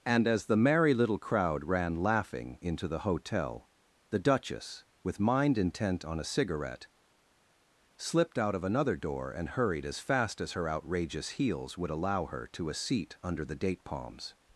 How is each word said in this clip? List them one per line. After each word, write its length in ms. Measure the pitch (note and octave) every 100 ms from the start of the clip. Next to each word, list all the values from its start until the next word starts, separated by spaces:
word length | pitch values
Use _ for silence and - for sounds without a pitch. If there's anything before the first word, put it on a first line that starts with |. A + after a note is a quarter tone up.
And 220 | - A#2+ A#2
as 180 | A2
the 120 | - A2
merry 360 | B2+ D#3+ D#3+
little 260 | A#2+ A#2 G2+
crowd 440 | - A2 F2 D2
ran 320 | D2 F#2 F2
laughing 600 | E2 G2 A2 G2+ B1 A#1+ C2
into 280 | F2 E2 E2+
the 120 | D#2
hotel, 680 | G#2 E2+ - G#2 C#2 A1+ _ _ _ _ _
the 100 | G#2
duchess, 640 | C#3+ C3 - A1 - - _ _
with 160 | F#2 -
mind 380 | G#2 C3 C#3+ A2+
intent 460 | F2+ - G#2 F2+
on 160 | D2+ E2
a 60 |
cigarette, 640 | D2 - G#2+ D#2 C2+ B1+ - _ _ _ _ _ _ _ _ _ _ -
slipped 400 | - E3 E3 -
out 160 | G#2
of 100 | F#2+
another 320 | F#2 B2 C#3+ D#2+
door 340 | E2 C2+ C2
and 200 | E2 E2
hurried 340 | - A#2 D#2+
as 160 | C#2 C#2
fast 400 | - C3+ A2 -
as 120 | E2+
her 160 | - E2
outrageous 600 | D#2 D#2 F2+ E2 D#2 -
heels 460 | - C3 D2+ C2 -
would 140 | E2+
allow 360 | D#2 F#2 G2 D2+
her 220 | B1+ A#1
to 180 | - D#2+
a 40 |
seat 420 | - - A#2+ D#2 -
under 220 | F2+ D#2
the 120 | D2 C#2+
date 280 | F#2+ F2+
palms. 500 | - C#2+ A#1+ A#1+ - - _